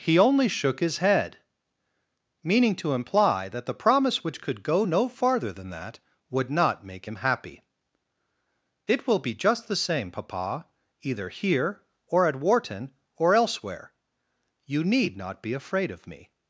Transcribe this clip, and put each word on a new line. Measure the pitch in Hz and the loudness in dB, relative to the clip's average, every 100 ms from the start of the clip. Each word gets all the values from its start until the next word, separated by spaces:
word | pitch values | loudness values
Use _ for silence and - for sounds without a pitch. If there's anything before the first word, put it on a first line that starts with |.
He | - 165 | 4 6
only | 226 277 247 | 6 6 2
shook | - 135 135 | 0 -2 0
his | 170 - | -4 0
head, | 185 185 85 - _ _ _ _ _ _ _ _ _ _ | 2 2 0 -10 _ _ _ _ _ _ _ _ _ _
meaning | 156 220 240 190 | 0 2 2 0
to | 160 | -2
imply | 127 120 202 202 98 95 | -2 0 2 4 2 -4
that | 117 - | -6 -6
the | |
promise | 123 214 269 269 - | 0 4 4 2 0
which | 165 - | -6 -6
could | - 107 | -8 -6
go | - 165 | 0 0
no | 214 165 247 | 2 0 0
farther | - 247 254 110 | 0 0 0 -4
than | 90 92 | -8 -10
that | 82 95 - _ _ _ | -10 -12 -14 _ _ _
would | 131 123 | -4 0
not | 156 151 101 98 | 2 0 0 -10
make | 92 104 | -12 -12
him | 107 | -4
happy. | 131 120 85 80 _ _ _ _ _ _ _ _ _ _ _ _ - | -2 -2 -6 -18 _ _ _ _ _ _ _ _ _ _ _ _ -2
"It | 247 - | 0 2
will | 196 | 0
be | 135 | 0
just | 104 196 233 - | 0 0 0 -4
the | 196 | -6
same, | - 156 95 | -2 -4 -4
papa, | 98 - 92 92 131 - _ _ _ | -10 -8 -6 -4 -6 -10 _ _ _
either | 139 110 92 | -6 -6 -6
here, | - 196 143 160 208 _ _ _ | -6 0 0 0 -6 _ _ _
or | 175 175 | 2 2
at | 135 | 0
Wharton, | 160 233 - 98 135 _ _ _ | 2 2 0 -10 -10 _ _ _
or | 165 | 2
elsewhere. | 214 226 - 101 87 - _ _ _ _ _ _ _ - | 4 2 -4 -8 -10 -14 _ _ _ _ _ _ _ -6
You | 143 | -2
need | 170 254 202 95 | 0 0 0 -4
not | 92 95 | -10 -8
be | 113 | -6
afraid | 135 - 190 175 | -8 -4 -4 -4
of | 87 - | -8 -14
me." | 76 - _ | -18 -20 _